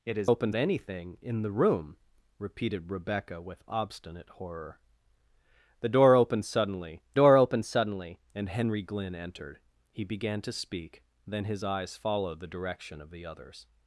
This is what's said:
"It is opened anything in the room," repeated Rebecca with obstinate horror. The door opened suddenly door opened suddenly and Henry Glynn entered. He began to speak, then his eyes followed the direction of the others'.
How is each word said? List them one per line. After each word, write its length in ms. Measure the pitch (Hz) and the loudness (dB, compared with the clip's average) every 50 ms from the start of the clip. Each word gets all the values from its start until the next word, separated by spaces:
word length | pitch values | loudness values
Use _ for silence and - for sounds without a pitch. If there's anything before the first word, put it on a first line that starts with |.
| _ | _
"It 120 | 117 110 | -4 -4
is 140 | 107 101 | 0 2
opened 300 | 110 117 - - 110 101 | 2 2 2 2 0 0
anything 600 | 110 135 190 - 135 - - 95 90 85 90 87 - | 0 0 0 -2 -4 -4 -8 -10 -8 -8 -10 -14 -12
in 200 | - 123 117 110 | -8 -4 -4 -2
the 100 | 107 104 | -2 -2
room," 460 | 98 113 165 214 156 90 78 73 - _ _ _ _ _ _ _ _ | 0 2 2 2 2 0 -4 -8 -16 _ _ _ _ _ _ _ _
repeated 520 | _ 101 95 _ - 120 110 107 92 82 85 | _ -10 -10 _ -4 -4 -2 -2 -4 -6 -6
Rebecca 520 | 98 92 87 98 104 101 - - 87 85 | -8 -6 -4 -4 -4 -4 -4 -6 -12 -12
with 220 | 85 92 87 _ _ | -12 -12 -14 _ _
obstinate 640 | - 110 113 107 101 - - - 82 82 85 - - | -6 -4 -4 -4 -4 -8 -16 -14 -14 -14 -14 -16 -18
horror. 500 | - - 95 87 85 82 78 73 - _ _ _ _ _ _ _ _ _ _ _ _ _ _ _ _ _ _ _ _ _ | -16 -14 -12 -10 -10 -10 -12 -12 -16 _ _ _ _ _ _ _ _ _ _ _ _ _ _ _ _ _ _ _ _ _
The 80 | - 117 | -4 2
door 260 | 110 135 135 131 127 | 6 8 10 10 10
opened 300 | 123 120 - 120 110 95 | 8 8 4 2 -2 -2
suddenly 560 | - - 117 107 101 98 92 85 82 80 - _ _ | 0 0 0 0 0 -2 -6 -8 -10 -12 -16 _ _
door 240 | _ 135 143 143 135 | _ 6 8 10 10
opened 280 | 135 127 - - 117 107 | 8 8 6 2 -4 -4
suddenly 520 | - - 123 110 107 101 95 90 85 87 _ _ _ _ | 0 0 0 0 0 -4 -6 -8 -10 -14 _ _ _ _
and 140 | 101 101 90 | -6 -4 -4
Henry 340 | 85 120 113 113 107 107 | -2 -2 0 0 0 -2
Glynn 320 | 95 - 104 101 98 92 90 | -4 -4 -6 -6 -4 -6 -6
entered. 460 | 85 87 87 - - 80 71 73 - _ _ _ _ _ _ | -8 -8 -10 -10 -12 -14 -14 -16 -18 _ _ _ _ _ _
He 100 | _ - 104 | _ -8 -6
began 380 | 90 113 98 117 107 104 104 | -6 -6 -4 -4 -4 -4 -4
to 100 | - 127 | -6 -6
speak, 520 | 117 - - _ 104 87 82 80 - - _ _ _ _ _ | -8 -8 -8 _ -8 -8 -8 -10 -18 -20 _ _ _ _ _
then 180 | 98 104 104 98 | -8 -6 -4 -4
his 200 | 104 107 95 104 | -4 -4 -4 -2
eyes 340 | 98 98 95 92 87 - | -4 -2 -4 -4 -8 -12
followed 420 | - - 110 104 104 98 87 80 78 | -6 -4 -2 0 0 -2 -4 -6 -8
the 80 | 90 | -10
direction 540 | 82 87 90 92 92 87 _ - - - 76 | -10 -8 -6 -6 -6 -6 _ -12 -16 -14 -14
of 100 | 76 78 | -14 -14
the 140 | 87 85 85 | -14 -14 -12
others'. 420 | 82 80 - 65 67 - - - _ _ _ _ | -12 -14 -14 -16 -18 -20 -20 -20 _ _ _ _